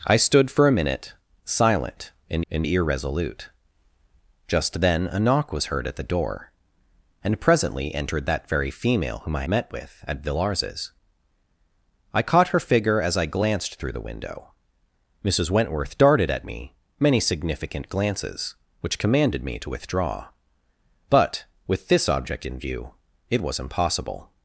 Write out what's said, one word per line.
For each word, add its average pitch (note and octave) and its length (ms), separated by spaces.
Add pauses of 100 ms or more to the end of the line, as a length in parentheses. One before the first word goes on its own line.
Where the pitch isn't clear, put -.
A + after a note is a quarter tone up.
I G#2+ 100
stood C3+ 320
for D3 180
a C#3 40
minute D2+ 420 (320)
silent G#2 640 (160)
and D#2+ 200
and D#2+ 160
irresolute. D2+ 880 (960)
Just E2 320
then F2 280
a F#2+ 100
knock B2+ 340
was D2 140
heard C#2 220
at - 80
the - 80
door, C2 480 (720)
and G#2+ 160
presently D2 540
entered C#2+ 340
that D#2 200
very C#2+ 220
female E2 540
whom D#2 120
I C#2 120
met G#2+ 240
with - 340
at C#2+ 160
Villars's. D2 720 (1200)
I A2 80
caught F3 260
her F3 120
figure G#2+ 420
as F2+ 140
I E2+ 100
glanced G2+ 540
through B1+ 140
the A#1+ 60
window. A1 520 (720)
Missus F2 260
Wentworth D#2+ 480
darted C#3 320
at C2 140
me A#1+ 300 (260)
many C#3+ 180
significant D2+ 720
glances, - 680 (280)
which - 180
commanded A2+ 420
me A#1+ 160
to - 120
withdraw; B1+ 580 (840)
but, - 360 (200)
with - 220
this - 200
object C2 380
in B1+ 140
view, B1 340 (340)
it A#2+ 140
was C#2+ 160
impossible. B1+ 720 (140)